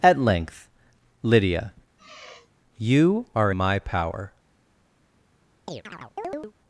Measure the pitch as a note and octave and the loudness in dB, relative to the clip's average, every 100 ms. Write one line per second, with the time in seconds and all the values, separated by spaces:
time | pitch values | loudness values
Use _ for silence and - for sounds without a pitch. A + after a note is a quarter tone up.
0 | F#3 D3 A#2+ F2+ E2 - - _ _ _ | 6 4 2 0 -4 -14 -20 _ _ _
1 | _ _ A2+ A2+ G2 E2 G#2+ - _ _ | _ _ 2 4 4 -2 -6 -18 _ _
2 | - - - - _ _ _ - A2 C3+ | -20 -20 -20 -20 _ _ _ -8 0 4
3 | E3+ G#3+ A#3+ A2+ G#2 F#2 F#2+ G2 - F2+ | 4 0 -4 -2 0 0 0 -2 -2 -4
4 | E2+ - F#2+ _ _ _ _ _ _ _ | -4 -8 -12 _ _ _ _ _ _ _
5 | _ _ _ _ _ _ - C3+ G#3 F3 | _ _ _ _ _ _ -16 -16 -18 -20
6 | A#2+ - D4+ D4 B3+ _ | -18 -14 -12 -12 -14 _